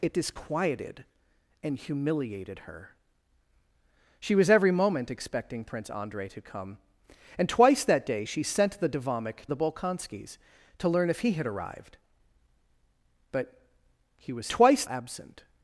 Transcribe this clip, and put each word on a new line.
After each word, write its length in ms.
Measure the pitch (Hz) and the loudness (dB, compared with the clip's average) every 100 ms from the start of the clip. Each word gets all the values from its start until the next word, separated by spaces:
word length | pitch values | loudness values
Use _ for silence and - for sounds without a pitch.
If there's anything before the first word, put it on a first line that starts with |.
It 120 | 165 | 0
disquieted 920 | 180 - - - 156 185 127 95 - - _ _ _ _ _ | 0 -2 -8 -6 0 0 -2 -8 -12 -20 _ _ _ _ _
and 160 | 151 131 | -6 -6
humiliated 800 | - 143 143 156 123 98 95 95 | -4 -2 0 -2 -4 -8 -10 -12
her. 360 | - 80 95 _ _ _ _ _ _ _ _ _ _ _ _ _ | -14 -16 -18 _ _ _ _ _ _ _ _ _ _ _ _ _
She 160 | - | 2
was 140 | 202 180 | 4 8
every 220 | 214 190 | 6 6
moment 400 | 180 202 156 120 | 4 2 0 -4
expecting 520 | 120 - 123 - 120 | -8 -6 -8 -6 -10
Prince 260 | 113 117 101 | -8 -10 -8
Andrei 380 | 104 104 104 98 | -8 -8 -8 -8
to 120 | - | -12
come, 360 | - 104 95 98 _ _ _ - - - | -12 -12 -10 -14 _ _ _ -20 -14 -2
and 100 | 175 | 0
twice 360 | - 247 277 | 6 6 6
that 220 | - 156 | 4 2
day 200 | - 107 | 2 -4
she 180 | 110 - | -2 -4
sent 360 | 147 - 202 - | -2 2 0 2
the 100 | 160 | -2
dvomik 560 | 139 131 117 110 - - | -2 -4 -4 -6 -10 -8
the 100 | 147 | -2
Bolkonskys' 800 | 160 - 185 185 - 101 107 - _ _ _ - | -2 -2 -6 -6 -8 -12 -14 -18 _ _ _ -2
to 120 | 180 | 2
learn 200 | 175 175 | 2 2
if 120 | 160 | 2
he 120 | 240 | 0
had 120 | 160 | 0
arrived. 520 | 123 101 85 - - - _ _ _ _ _ _ _ _ _ _ _ _ _ | -2 -4 -8 -10 -18 -20 _ _ _ _ _ _ _ _ _ _ _ _ _
But 300 | 135 123 _ _ _ _ _ _ | -6 -6 _ _ _ _ _ _
he 160 | _ - | _ -10
was 160 | 120 - | -8 -6
twice 360 | - 247 285 - | 6 6 6 0
absent. 560 | 127 120 - - - _ _ | -6 -8 -14 -16 -20 _ _